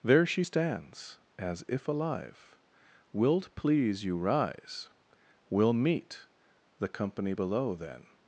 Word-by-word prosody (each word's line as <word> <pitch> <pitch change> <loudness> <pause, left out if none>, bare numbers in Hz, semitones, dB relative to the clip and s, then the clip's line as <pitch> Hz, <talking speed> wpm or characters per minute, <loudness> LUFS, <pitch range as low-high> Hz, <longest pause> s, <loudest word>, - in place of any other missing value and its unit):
There 140 +8 +8
she 180 +2 +1
stands 165 -2 -2 0.2
As 90 -2 -6
if 130 +3 -4
alive. 155 +2 -4 0.6
Will't 150 - +2
please 125 -10 +2
you 90 -2 -1
rise? 95 +3 -1 0.6
We'll 105 +4 +5
meet 145 +8 0 0.5
The - - -2
company 100 -1 -4
below, 95 +4 -1
then. 85 -1 -13
120 Hz, 115 wpm, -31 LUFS, 95-155 Hz, 0.6 s, There